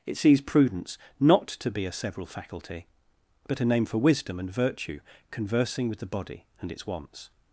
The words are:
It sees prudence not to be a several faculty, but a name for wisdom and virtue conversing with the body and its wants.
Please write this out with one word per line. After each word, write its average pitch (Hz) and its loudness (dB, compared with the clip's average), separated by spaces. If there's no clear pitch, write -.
It 123 -6
sees 143 8
prudence 120 2
not 156 6
to - -6
be 101 -4
a 90 -4
several 95 -8
faculty, 87 -12
but - -4
a - 0
name 120 4
for 113 -2
wisdom 123 2
and 92 -6
virtue 98 -4
conversing 117 -2
with 107 -6
the 117 -8
body 98 -10
and 90 -8
its - -10
wants. 82 -10